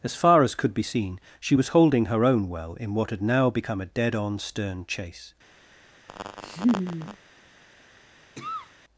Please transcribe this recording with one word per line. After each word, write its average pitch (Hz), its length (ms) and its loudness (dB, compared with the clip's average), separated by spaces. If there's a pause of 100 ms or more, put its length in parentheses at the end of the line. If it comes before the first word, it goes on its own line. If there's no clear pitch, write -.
As 135 120 -6
far 170 260 6
as 123 140 2
could 101 180 -2
be 107 100 -2
seen, 98 360 -4 (200)
she - 160 2
was 131 160 2
holding 143 360 6
her 110 180 2
own 120 240 4
well 82 280 -8
in 104 200 -8
what 107 140 0
had 98 120 -6
now 127 280 2
become 110 320 -4
a 95 40 -6
dead 113 300 -2
on 104 240 -4
stern 92 460 -8
chase. - 480 -12 (3750)